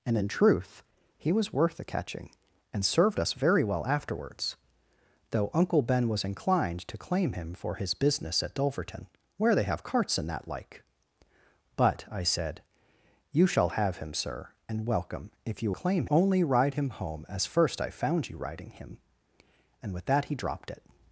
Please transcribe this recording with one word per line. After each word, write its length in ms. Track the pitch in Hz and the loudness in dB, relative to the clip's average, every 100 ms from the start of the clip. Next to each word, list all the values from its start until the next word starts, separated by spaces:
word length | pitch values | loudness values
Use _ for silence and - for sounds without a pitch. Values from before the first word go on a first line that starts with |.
And 120 | - 117 | 0 0
in 100 | 101 | 0
truth 560 | - 214 92 - - _ _ _ _ | 4 4 4 -2 -18 _ _ _ _
he 140 | 156 | 0
was 220 | 208 208 | 0 0
worth 240 | - 165 - | 0 0 0
the 80 | |
catching, 460 | - - - - - _ _ _ _ | -4 -4 -4 -10 -12 _ _ _ _
and 100 | 104 | -4
served 360 | 95 - 208 101 | 0 4 4 2
us 140 | 85 | -2
very 300 | - 139 196 | 0 2 2
well 220 | 107 87 | 2 0
afterwards, 680 | 95 147 - 80 69 - - - _ _ _ _ _ _ _ | 0 -2 -2 -8 -8 -6 -6 -6 _ _ _ _ _ _ _
though 220 | 110 101 | 0 2
Uncle 300 | 156 180 160 | 2 4 2
Ben 240 | 120 127 120 | 4 2 2
was 160 | 107 | 0
inclined 640 | 98 98 - 185 95 87 - | -2 -4 0 2 2 -2 -8
to 100 | - | -12
claim 360 | - 185 165 | -4 0 0
him 200 | 90 82 | -2 -6
for 220 | 87 98 | -6 -4
his 180 | 98 95 | -4 -4
business 480 | - 143 - - - | 2 2 2 -2 -2
at 140 | - | -2
Dulverton, 500 | - 139 - - - 92 _ _ - | 0 -2 -2 -8 -10 -14 _ _ 0
where 160 | 226 | 2
they 100 | 175 | 4
have 200 | 101 82 | 2 -2
carts 340 | - 247 - - | 0 0 0 -2
and 100 | 80 | -2
that 180 | 80 - | -4 -6
like. 360 | - - - _ _ _ _ _ _ _ _ _ | -8 -10 -20 _ _ _ _ _ _ _ _ _
'But,' 300 | - 123 - - | 4 4 4 -8
I 140 | 104 | -4
said, 400 | 90 - 80 - _ _ _ _ _ _ _ | -2 0 -2 -6 _ _ _ _ _ _ _
'you 140 | 139 | 2
shall 240 | 180 - 87 | 4 4 2
have 280 | - 101 90 | 2 0 0
him, 180 | 78 | -6
sir, 340 | 76 - 62 - _ - | -6 -6 -8 -10 _ -6
and 200 | 110 110 | -4 0
welcome, 420 | 98 - 71 90 _ | 0 0 -8 -10 _
if 160 | - - | -8 -4
you 100 | 110 | -2
claim 360 | 92 175 196 101 | 0 0 0 2
only 340 | 151 196 185 | 4 4 2
ride 320 | 160 127 139 | 4 4 4
him 160 | 143 139 | 0 -4
home 340 | - 85 78 - | -4 -6 -6 -8
as 180 | 98 - | -6 -2
first 340 | - 160 - | 2 2 2
I 100 | 67 | -6
found 380 | - 127 170 - | -2 -2 0 -2
you 80 | 82 | -6
riding 360 | 69 76 90 | -8 -8 -14
him.' 260 | - - - _ _ _ _ _ _ _ _ | -14 -14 -14 _ _ _ _ _ _ _ _
And 140 | 107 | -6
with 120 | 90 - | -4 0
that 180 | 139 | 0
he 100 | - | 0
dropped 380 | 139 80 71 - | -4 -4 -6 -10
it. 100 | - _ _ _ | -14 _ _ _